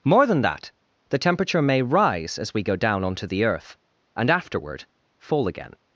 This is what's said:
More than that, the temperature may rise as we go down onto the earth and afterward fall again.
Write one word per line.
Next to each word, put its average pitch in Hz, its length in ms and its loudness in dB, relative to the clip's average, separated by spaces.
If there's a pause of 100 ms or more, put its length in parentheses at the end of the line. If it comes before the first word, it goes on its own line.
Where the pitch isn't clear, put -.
More 214 220 6
than 190 160 2
that, 85 300 -2 (380)
the 143 100 0
temperature 180 420 0
may 135 200 2
rise 123 580 0
as 110 140 -8
we 107 100 -2
go 98 120 0
down 98 280 0
onto 92 240 -4
the 95 160 0
earth 95 340 -4 (380)
and 120 140 0
afterward 76 560 -4 (340)
fall 143 280 -2
again. - 260 -8 (220)